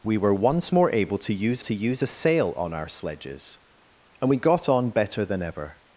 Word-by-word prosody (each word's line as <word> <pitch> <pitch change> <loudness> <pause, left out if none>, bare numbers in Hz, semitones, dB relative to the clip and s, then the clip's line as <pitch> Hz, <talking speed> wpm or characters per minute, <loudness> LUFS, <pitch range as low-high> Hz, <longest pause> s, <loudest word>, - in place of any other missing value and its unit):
We 110 0 0
were 100 -1 +2
once 170 - +1
more 180 -1 +4
able 100 -2 -1
to 110 - -3
use 115 +5 -2
to 115 - -3
use 120 +6 -3
a 135 - +1
sail 160 +5 +4
on 85 -1 -5
our 80 -1 -8
sledges, 70 +1 -4 0.6
and 130 - +2
we 140 - +4
got 170 +5 +2
on 125 -3 +2
better 105 0 -1
than 100 -2 -5
ever. 75 -3 -10
110 Hz, 210 wpm, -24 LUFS, 95-130 Hz, 0.6 s, more